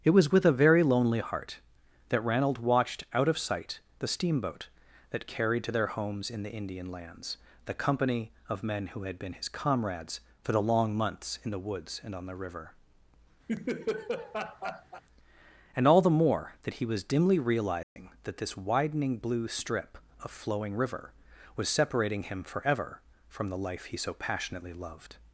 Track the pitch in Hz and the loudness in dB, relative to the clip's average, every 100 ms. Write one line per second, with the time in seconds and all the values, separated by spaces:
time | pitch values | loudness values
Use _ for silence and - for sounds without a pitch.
0 | 156 190 151 185 180 127 151 165 156 123 | 8 8 8 6 6 8 8 8 8 6
1 | 120 113 - 80 - - _ - _ _ | 4 2 -2 -6 -6 -16 _ -20 _ _
2 | - 117 117 120 139 120 117 123 120 - | -2 0 2 2 2 0 4 4 4 -4
3 | - 120 143 156 - 87 - - _ _ | -4 2 2 2 -2 -4 -4 -14 _ _
4 | 123 - 175 151 92 - - - - - | -6 0 0 0 -2 -8 -16 -18 -20 -20
5 | - 117 - - 113 117 117 113 104 - | -8 -8 -8 -2 2 2 0 -2 -2 -2
6 | 104 101 98 113 104 110 98 92 90 90 | -4 -4 -6 -8 -8 -8 -8 -8 -8 -10
7 | 85 87 - - - - - - - 139 | -12 -14 -12 -12 -16 -14 -10 -2 -2 0
8 | 131 120 110 - - 101 110 104 95 110 | 0 -2 -6 -14 -8 -4 -2 -4 -6 -8
9 | 95 90 95 87 - - 147 131 104 87 | -8 -8 -10 -8 -10 -4 0 0 0 -4
10 | 82 - - _ - 107 107 113 110 107 | -8 -12 -14 _ 0 2 4 4 2 0
11 | 107 - - - 117 98 101 95 80 - | -2 -2 -12 -8 -6 -6 -6 -8 -8 -12
12 | 117 92 92 92 92 87 80 - _ _ | -10 -10 -8 -8 -8 -10 -14 -20 _ _
13 | _ _ - _ - 226 - - - 214 | _ _ -20 _ -8 -6 -4 -4 -4 -6
14 | - - - 214 196 - - - - - | -6 -8 -6 -10 -10 -8 -10 -10 -18 -20
15 | _ - _ - - - _ - 131 175 | _ -20 _ -20 -20 -20 _ 2 6 8
16 | 180 156 160 92 - - - - 117 107 | 8 6 4 2 -4 -8 -8 -4 -2 -2
17 | - 139 180 185 120 117 101 85 87 - | 0 2 4 4 4 2 0 -2 -6 -14
18 | 92 - - - 107 - 95 123 151 151 | -20 -12 -10 -6 -6 -6 0 0 2 0
19 | 139 117 117 120 113 - - 110 - - | 0 -2 -2 -2 -2 -6 -4 -4 -4 -18
20 | - - - - - 104 107 101 123 - | -20 -16 -14 -8 -4 -2 -2 -2 -2 -4
21 | - - - - - - 107 - 147 127 | -12 -20 -20 -20 -12 -6 -2 2 2 2
22 | 104 104 98 98 90 - 139 135 85 - | 0 -2 -4 -8 -6 -4 0 0 -2 -10
23 | _ - - - 104 92 95 90 - 87 | _ -20 -20 -6 -6 -4 -6 -6 -8 -8
24 | - 85 - 98 - 92 87 87 87 78 | -8 -6 -6 -6 -6 -10 -12 -12 -12 -12
25 | - - - | -20 -20 -20